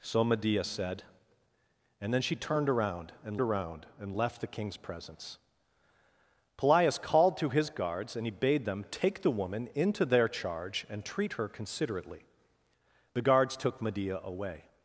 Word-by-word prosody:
So 115 - +2
Medea 110 -2 +2
said, 95 -3 -4 1.0
and 100 +3 -4
then 130 +1 +2
she 145 +7 +1
turned 150 -2 0
around 100 -10 0
and 105 -1 -7
around 95 -10 -2
and 100 -1 -8
left 115 +4 -2
the - - -2
king's 105 -5 -7
presence. - - -12 1.2
Pelias 155 +5 +6
called 165 +4 +5
to 155 - +1
his 150 +3 +2
guards 90 - -4
and 115 -1 -4
he - - -1
bade 130 +6 +1
them 100 0 -3
take 190 +1 0
the - - +5
woman 105 +1 -4
into 200 +8 +2
their 125 -2 +5
charge 85 +2 -5
and 105 -1 -8
treat 200 - -3
her 115 -3 -3
considerately. 105 -1 -6 0.9
The 120 - -1
guards 130 0 +5
took 130 -1 -2
Medea 100 -4 -3
away. 95 -3 -8
110 Hz, 160 wpm, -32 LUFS, 100-130 Hz, 1.2 s, Pelias